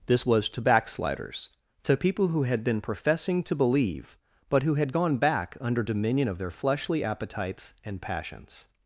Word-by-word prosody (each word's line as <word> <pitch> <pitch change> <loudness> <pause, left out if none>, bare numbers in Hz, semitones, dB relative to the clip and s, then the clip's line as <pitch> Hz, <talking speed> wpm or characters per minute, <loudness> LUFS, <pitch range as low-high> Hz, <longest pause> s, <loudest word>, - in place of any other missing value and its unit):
This 125 -1 +3
was 110 -3 +4
to - - -7
backsliders, - - +1 0.3
to 140 - +4
people 185 +6 +1
who 160 -3 +1
had 125 -4 0
been 115 -3 0
professing 160 - 0
to - - -2
believe, 130 - +1 0.3
but 135 -1 +4
who 155 0 +2
had 145 -2 0
gone 165 -3 +2
back 90 -5 +1
under 120 -1 0
dominion 115 +5 0
of 95 - -4
their 90 -1 -6
fleshly 140 - -1
appetites 100 -2 -5
and 100 -3 -9
passions. - - -8
125 Hz, 170 wpm, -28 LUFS, 110-150 Hz, 0.3 s, was